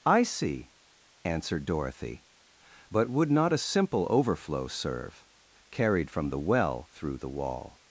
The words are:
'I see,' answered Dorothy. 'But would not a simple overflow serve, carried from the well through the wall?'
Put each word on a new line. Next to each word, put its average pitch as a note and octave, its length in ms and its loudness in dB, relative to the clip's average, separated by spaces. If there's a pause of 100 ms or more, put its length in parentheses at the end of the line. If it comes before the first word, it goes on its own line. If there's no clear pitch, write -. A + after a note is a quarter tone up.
'I G#3+ 180 6
see,' D2+ 480 -4 (520)
answered E2 420 -2
Dorothy. C2+ 600 -4 (680)
'But A#2 200 2
would C#3+ 200 2
not D#3 220 4
a D3+ 60 2
simple D3+ 500 2
overflow F2 600 2
serve, - 580 -8 (440)
carried G2+ 400 2
from D2+ 220 -2
the C2 80 -4
well D#2 540 0
through C#2 260 -8
the C2+ 100 -8
wall?' C2 600 -8